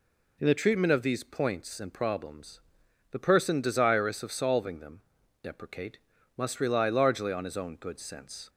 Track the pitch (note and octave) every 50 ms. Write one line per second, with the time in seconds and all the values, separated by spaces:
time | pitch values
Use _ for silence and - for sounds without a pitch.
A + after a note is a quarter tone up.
0 | _ _ _ _ _ _ _ _ D3 D3 C#3+ - - G3+ A3 F#3+ F3+ E3+ D3+ C3
1 | A#2+ C3+ B2 A#2 - _ - - D3 B2 G2 E2 - - - - G#2+ F2+ - -
2 | A#2+ A2+ G#2 F2 D#2+ D2+ D2+ D2+ D2 - - _ _ _ _ _ _ _ _ _
3 | _ _ - B2+ - - F#3+ F3+ - - E3 C#3+ B2 B2+ A2+ B2+ B2 A2+ A2+ G#2+
4 | G#2 G#2 G#2 - - A2+ - - C#3+ C3 B2+ B2 G2 G2 E2+ D#2 D#2 D2 D#2+ G2
5 | _ _ _ _ _ _ _ _ - F2 D#2 - E2+ - - - F2+ G#2+ - _
6 | _ _ _ _ _ _ _ - B2+ B2 - - C#3 B2 A#2+ A#2 A2+ A2 A2+ B2+
7 | C#3 C3+ A#2+ G2+ G#2 G2+ F#2 F2+ F#2 F2+ - G2+ F#2 F2 D#2+ D2+ - F#2 D#2+ -
8 | - - E2+ C#2+ C2 - - - - - _